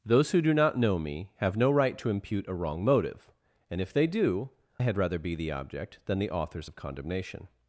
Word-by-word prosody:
Those 130 +7 +5
who 180 - +5
do 155 -1 +4
not 150 -3 +4
know 110 -6 +3
me, 80 +5 -7
have 95 -1 0
no 125 +4 +5
right 140 -3 +3
to 120 - -2
impute 100 -1 -3
a 95 - -5
wrong 85 -2 -4
motive; - - +2 0.4
and 85 - -5
if 95 0 -4
they 145 +2 +5
do, 165 -8 0 0.3
had 120 -5 +1
rather 90 -3 0
be 85 +1 -4
the 80 -1 -4
object, 70 -2 -8
than 95 - -1
the 105 - -1
authors 80 -4 -5
of - - -17
condemnation. 80 +8 -8
95 Hz, 220 wpm, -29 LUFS, 85-125 Hz, 0.4 s, Those